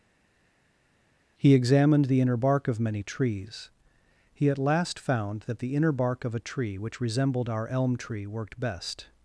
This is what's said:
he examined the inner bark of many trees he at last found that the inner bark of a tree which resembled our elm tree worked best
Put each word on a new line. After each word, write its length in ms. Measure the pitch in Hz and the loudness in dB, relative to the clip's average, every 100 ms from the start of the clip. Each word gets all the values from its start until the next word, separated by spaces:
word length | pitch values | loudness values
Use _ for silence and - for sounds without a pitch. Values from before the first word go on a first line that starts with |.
| _ _ _ _ _ _ _ _ _ _ _ _ _ _ | _ _ _ _ _ _ _ _ _ _ _ _ _ _
he 140 | 143 | 6
examined 520 | 135 120 139 147 147 | 6 6 4 6 4
the 160 | 135 131 | 4 4
inner 160 | 127 123 | 2 2
bark 300 | 135 139 - | 2 2 0
of 140 | 113 | -2
many 220 | 113 104 | -2 -4
trees 680 | 98 - 127 101 101 - - _ _ _ _ _ _ | -8 -2 -2 -2 -10 -16 -18 _ _ _ _ _ _
he 160 | _ 143 | _ 0
at 100 | 139 | 2
last 400 | 135 160 175 - | 0 0 -2 -6
found 420 | - 123 101 104 | -2 -2 -2 -8
that 160 | - 117 | -8 -8
the 160 | 123 | -4
inner 180 | 143 160 | 0 2
bark 320 | 131 123 123 | 2 -2 -2
of 100 | 123 | -6
a 40 | 113 | -6
tree 400 | - - 113 95 | -8 -6 -6 -6
which 220 | 110 - | -10 -4
resembled 500 | 123 110 139 123 117 | -2 0 0 0 -2
our 180 | 110 113 | -4 -4
elm 300 | 131 131 123 | -2 0 -2
tree 280 | - 110 101 | -6 -10 -8
worked 340 | 110 107 - | -8 -10 -6
best 480 | 123 92 - - - _ | -6 -6 -10 -12 -18 _